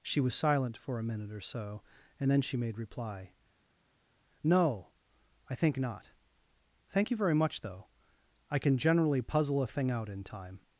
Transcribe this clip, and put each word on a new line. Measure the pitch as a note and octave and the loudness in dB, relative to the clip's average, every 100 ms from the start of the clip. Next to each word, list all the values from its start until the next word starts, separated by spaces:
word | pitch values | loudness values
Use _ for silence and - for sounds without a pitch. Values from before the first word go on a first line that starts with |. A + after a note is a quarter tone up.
She | - D3+ | -2 0
was | B2+ | 0
silent | - D#3 C#3+ B2+ A2+ | 0 2 2 0 -6
for | - A#2+ | -8 -4
a | |
minute | A2+ G#2+ G#2 | -4 -4 -6
or | G#2 | -10
so, | - A#2+ G#2 G#2 - - - _ | -8 -8 -8 -10 -14 -20 -20 _
and | C3+ | 4
then | C#3 | 4
she | C3 B2 | 2 -2
made | A#2 G#2+ | -2 -4
reply, | A2+ - A2+ G2 F#2 _ _ _ _ _ _ _ _ _ _ _ | -8 -6 -6 -8 -12 _ _ _ _ _ _ _ _ _ _ _
"No! | D3+ F#3 E3 G#2 - _ _ _ _ _ - | 4 4 4 0 -10 _ _ _ _ _ -10
I | |
think | B2 D#3+ C3+ | 2 2 2
not. | B2+ G2+ - _ _ _ _ _ _ _ _ | -4 -6 -14 _ _ _ _ _ _ _ _
Thank | G3 G#3 | -2 0
you | A3 | 0
very | G3 | 2
much, | D#3 D#3 - | 4 2 -2
though. | G#2 F#2 - _ _ _ _ _ _ | -8 -10 -16 _ _ _ _ _ _
I | C#3+ | 0
can | D3 C3 | 2 4
generally | D#3 E3+ D#3+ C3+ | 4 4 4 0
puzzle | A#2 D#3 D3 C#3 | 0 0 2 0
a | C3 | 0
thing | - C3 | 0 0
out | A#2+ G#2 | -2 -4
in | G2 | -8
time. | F#2+ G2+ F#2 F#2+ _ | -10 -10 -12 -16 _